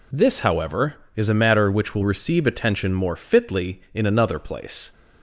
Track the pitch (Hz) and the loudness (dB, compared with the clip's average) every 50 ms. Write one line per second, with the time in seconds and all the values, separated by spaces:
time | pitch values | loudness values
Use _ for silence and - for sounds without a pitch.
0 | _ _ 127 143 214 269 - - - 104 82 80 80 80 78 101 135 147 143 - | _ _ 0 2 2 2 2 2 0 0 0 0 -2 -4 -2 -2 -2 -2 -4 -10
1 | - - _ 110 107 107 107 107 113 113 110 107 104 98 98 107 101 - - 107 | -20 -10 _ -2 0 2 2 4 4 4 6 4 4 2 2 0 -2 -2 -2 0
2 | 101 101 95 - - - 170 170 151 123 - - - 117 101 - - 95 92 92 | 0 0 0 0 0 0 0 2 2 0 -2 0 -2 -2 -2 0 -2 -2 -2 -2
3 | 92 90 82 - - - - 240 240 - 95 95 90 90 92 - - _ - 107 | -2 -4 -4 -6 -2 2 2 2 2 2 -4 -4 -4 -4 -8 -12 -16 _ -6 -4
4 | 107 101 104 117 113 98 - 76 - - - 62 - - - - - - - - | -2 0 2 2 0 0 -2 -8 -8 -10 -12 -10 -8 -6 -6 -6 -6 -8 -12 -20
5 | _ _ _ _ | _ _ _ _